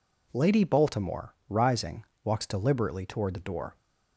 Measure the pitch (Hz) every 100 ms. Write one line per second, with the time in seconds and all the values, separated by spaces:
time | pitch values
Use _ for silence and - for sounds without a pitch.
0 | _ _ _ 120 170 214 185 139 151 110
1 | 90 78 - _ _ 104 127 120 82 110
2 | - _ 107 110 - 98 113 131 98 90
3 | 92 117 98 92 92 85 - _ _ _
4 | _